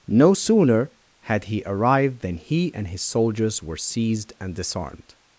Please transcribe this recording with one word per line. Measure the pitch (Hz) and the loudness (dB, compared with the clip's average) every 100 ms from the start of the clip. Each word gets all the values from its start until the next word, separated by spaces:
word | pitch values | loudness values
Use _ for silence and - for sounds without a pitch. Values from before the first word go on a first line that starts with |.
| - | 2
No | 107 160 | 6 6
sooner | 196 - 220 147 113 131 _ _ _ | 4 2 4 6 4 0 _ _ _
had | - 107 98 | -4 -4 -2
he | 107 92 | -6 -4
arrived | 98 120 135 135 123 | -2 2 2 2 -2
than | 95 87 | -6 -8
he | - 160 175 | -4 -2 -2
and | - 92 | -4 -8
his | 92 | -6
soldiers | - 120 113 107 110 107 | -4 0 0 0 -2 -2
were | 78 80 | -6 -8
seized | - 120 113 110 104 - | -6 -2 -2 -2 -6 -12
and | 95 87 | -10 -8
disarmed. | 92 92 78 - - _ _ | -6 -6 -8 -14 -20 _ _